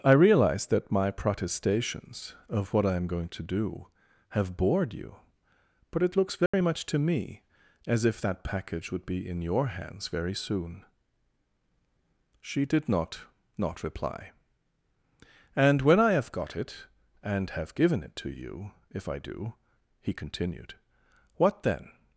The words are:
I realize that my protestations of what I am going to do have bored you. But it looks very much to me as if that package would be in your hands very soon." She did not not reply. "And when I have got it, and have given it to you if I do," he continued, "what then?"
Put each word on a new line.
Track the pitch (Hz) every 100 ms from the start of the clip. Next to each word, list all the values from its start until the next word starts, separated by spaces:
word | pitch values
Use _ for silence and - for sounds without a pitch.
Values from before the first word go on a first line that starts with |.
I | 135
realize | 135 190 196 95 80 -
that | 104 -
my | 101 98
protestations | - 107 98 90 - 101 107 120 - - - - - -
of | 104 95
what | 107 98
I |
am | 90
going | 87 87 85
to | -
do | 85 92 104 85 - _ _ _ _
have | 107 92 92
bored | 92 180 147
you. | 71 - - _ _ _ _ _ _ _
But | 170
it | 180 190
looks | 190 -
very | 175 196
much | 175 160 -
to | 147
me | 156 151 87 98 _ _ _ _ -
as | 120 113
if | -
that | 104 90
package | - 98 - 82 -
would | 90 -
be | 92 92
in | 87
your | 85 101 135
hands | 87 - 98 -
very | 85 87 98
soon." | - 101 85 87 - _ _ _ _ _ _ _ _ _ _ _ _ _ _ _
She | - -
did | 139 156 -
not | 92 82 - - _ _ -
not | 90 -
reply. | - - 71 - - _ _ _ _ _ _ _ _ _ - - _ -
"And | 139 143
when | 135 185
I | 226
have | 170 -
got | - 76 82
it, | - - - _ _ _
and | - 101 95
have | 80 78
given | - 170 131
it | 69 -
to | -
you | 65 62 60 101 _ _
if | 98 82
I | 71
do," | - - 113 - _ _ _ _
he | -
continued, | 90 76 - 90 78 - - _ _ _ _ _ _
"what | 180 -
then?" | 120 71 64 _ _